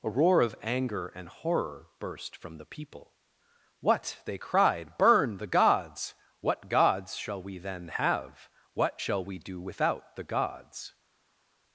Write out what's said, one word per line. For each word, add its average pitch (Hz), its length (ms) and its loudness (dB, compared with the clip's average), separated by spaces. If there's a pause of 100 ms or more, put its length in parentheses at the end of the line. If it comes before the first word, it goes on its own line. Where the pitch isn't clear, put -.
A 113 60 0
roar 156 320 6
of 117 200 2
anger 110 460 -2
and 90 220 -10
horror 82 600 -4 (100)
burst 90 360 -8
from 82 220 -12
the 78 80 -12
people. - 500 -14 (640)
"What!" - 460 0
they 101 120 -6
cried, 95 600 2
"burn 180 400 4
the 101 100 -6
gods! 110 680 2 (240)
What 113 300 -2
gods 110 460 4
shall 101 260 -6
we 95 160 -8
then 90 300 -6
have? 85 600 -2 (260)
What - 280 0
shall 98 240 -2
we 92 140 -6
do 90 220 -8
without - 560 -2
the - 80 -8
gods?" 73 680 -6 (800)